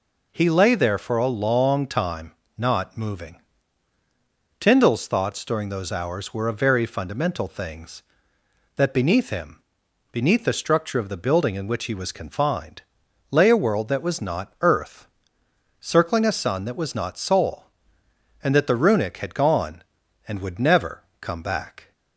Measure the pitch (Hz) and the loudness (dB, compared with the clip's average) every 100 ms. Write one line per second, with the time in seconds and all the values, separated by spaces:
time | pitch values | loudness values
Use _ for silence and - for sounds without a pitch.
0 | _ _ _ - 170 165 214 226 120 101 | _ _ _ 0 2 6 6 6 2 2
1 | - 117 127 113 104 120 135 139 139 - | 0 0 0 0 0 2 2 2 -2 -2
2 | 90 82 82 _ _ - 123 107 92 - | -2 -4 -10 _ _ -4 -2 0 -4 -6
3 | 110 98 80 - _ _ _ _ _ _ | -8 -8 -12 -18 _ _ _ _ _ _
4 | _ _ _ _ _ _ 196 262 214 110 | _ _ _ _ _ _ 4 6 6 4
5 | - 101 98 - - 113 101 98 92 92 | -2 -2 -2 -6 -6 -4 -4 -6 -6 -6
6 | 87 92 - 110 113 104 135 127 113 - | -6 -8 -8 -4 -4 0 2 2 0 -4
7 | 90 104 175 - 98 - 87 78 85 - | -6 -4 -4 -4 -8 -6 -10 -10 -16 -20
8 | _ _ _ _ _ _ _ - 139 131 | _ _ _ _ _ _ _ -2 0 2
9 | 131 240 240 92 78 - _ _ _ _ | 2 2 0 -8 -8 -18 _ _ _ _
10 | _ 120 131 233 - - - 156 - 127 | _ -2 2 2 0 -2 0 0 0 -4
11 | 98 95 127 165 143 98 98 117 - 101 | -4 -6 0 0 0 -4 -6 -6 -6 -8
12 | 92 - 78 - 147 104 76 - _ _ | -8 -10 -10 -2 -2 -2 -8 -20 _ _
13 | _ _ _ 139 202 233 123 104 110 139 | _ _ _ 2 4 4 2 -2 -2 -2
14 | 170 165 98 87 98 _ 175 101 73 - | -2 -6 -6 -6 -8 _ 2 2 -2 -18
15 | _ _ _ _ _ _ _ _ - 165 | _ _ _ _ _ _ _ _ 2 2
16 | 170 226 220 - 123 95 101 123 151 113 | 4 0 0 -2 -4 -4 -6 -6 -6 -4
17 | 90 - - 190 123 - _ _ _ _ | -6 -8 0 2 2 -4 _ _ _ _
18 | _ _ _ _ 139 143 143 117 165 214 | _ _ _ _ 2 2 4 2 4 4
19 | 95 - 98 - 147 143 78 80 _ _ | 0 -6 -8 0 2 2 0 -8 _ _
20 | _ _ - 104 95 87 135 175 95 - | _ _ -10 -6 -6 -2 2 2 0 -12
21 | _ _ - 82 87 85 - - - _ | _ _ -10 -6 -4 -6 -6 -20 -20 _
22 | _ | _